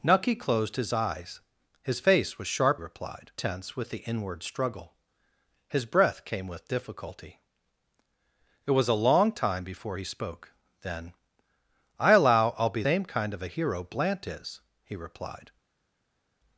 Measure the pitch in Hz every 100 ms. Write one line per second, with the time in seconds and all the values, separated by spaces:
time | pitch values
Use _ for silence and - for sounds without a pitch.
0 | 143 185 - 233 - 113 107 - 107 117
1 | 110 80 87 - _ _ _ _ - 123
2 | - 185 98 - 98 - 131 143 82 -
3 | - - - - 104 92 - - 117 107
4 | - 117 98 85 - - 127 92 78 _
5 | _ _ _ _ _ _ _ 143 117 175
6 | 160 - - 104 92 87 _ 127 - -
7 | - - 82 - _ _ _ _ _ _
8 | _ _ _ _ _ _ - 135 123 110
9 | 117 156 214 220 110 92 90 92 110 95
10 | 92 - 95 82 - _ _ _ 95 85
11 | 85 - _ _ _ _ _ _ _ -
12 | 131 208 139 113 113 - 113 110 113 180
13 | 185 117 107 98 90 160 160 90 90 113
14 | 170 196 - 78 - - _ _ _ 95
15 | 82 - - - - _ _ _ _ _
16 | _ _ _ _ _